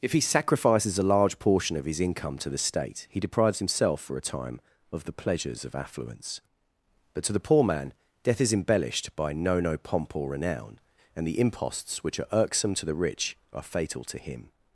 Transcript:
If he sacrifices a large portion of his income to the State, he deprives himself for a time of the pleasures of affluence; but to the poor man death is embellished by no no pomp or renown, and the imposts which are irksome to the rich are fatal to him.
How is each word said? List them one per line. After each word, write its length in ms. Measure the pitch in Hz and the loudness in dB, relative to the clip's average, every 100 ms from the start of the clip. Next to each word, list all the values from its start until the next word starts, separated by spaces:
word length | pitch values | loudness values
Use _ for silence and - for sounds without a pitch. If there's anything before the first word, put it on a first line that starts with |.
If 120 | 123 | 2
he 80 | 160 | 2
sacrifices 760 | - 151 - 147 123 110 107 95 | 4 2 4 4 6 4 2 0
a 60 | |
large 340 | 95 101 98 - | 4 6 4 2
portion 400 | 107 95 - 80 | 4 4 2 -2
of 80 | |
his 140 | 71 78 | -4 0
income 400 | 90 85 78 67 | -2 -2 -6 -6
to 100 | - | -6
the 80 | 69 | -4
State, 500 | - - 62 - - | -2 -2 -4 -10 -8
he 80 | 98 | -4
deprives 400 | 90 - 110 98 | 0 4 4 2
himself 420 | 95 - 104 76 | -4 2 2 2
for 160 | - 65 | -4 -6
a 100 | - | -4
time 320 | 73 62 60 _ _ _ | -6 -8 -10 _ _ _
of 120 | 85 | -8
the 100 | 80 | -8
pleasures 500 | - - 85 - 58 | -6 -2 -2 -4 -8
of 120 | 67 | -8
affluence; 680 | 69 67 - 58 57 - - _ _ _ _ _ _ _ | -8 -8 -10 -10 -12 -12 -14 _ _ _ _ _ _ _
but 100 | - | -8
to 80 | - | -2
the 140 | 104 - | -2 4
poor 160 | 156 | 6
man 300 | 113 78 69 - _ _ | 6 0 -4 -12 _ _
death 180 | - 117 | 0 2
is 100 | 123 | 2
embellished 640 | 107 90 104 62 - - | 2 4 2 2 -4 -8
by 160 | - 76 | -4 -4
no 280 | 76 90 90 | 0 2 2
no 180 | 87 78 | 2 -2
pomp 380 | - 90 76 | -2 -2 -2
or 160 | 78 69 | -6 -4
renown, 480 | 69 85 67 53 53 _ _ _ | -2 -4 -4 -10 -20 _ _ _
and 120 | - 80 | -6 -2
the 120 | 92 | 2
imposts 640 | 120 - 65 - - - | 2 2 -6 -6 -10 -6
which 160 | 78 - | -6 -4
are 60 | - | 0
irksome 420 | 107 107 - 104 | 2 2 0 0
to 120 | 95 | -2
the 100 | 82 | -2
rich 420 | 78 85 - - - _ | 0 -2 -2 -6 -6 _
are 80 | - | -14
fatal 420 | - 90 78 - | -6 -4 -4 -6
to 140 | - - | -8 -10
him. 320 | - 62 - _ _ | -10 -12 -14 _ _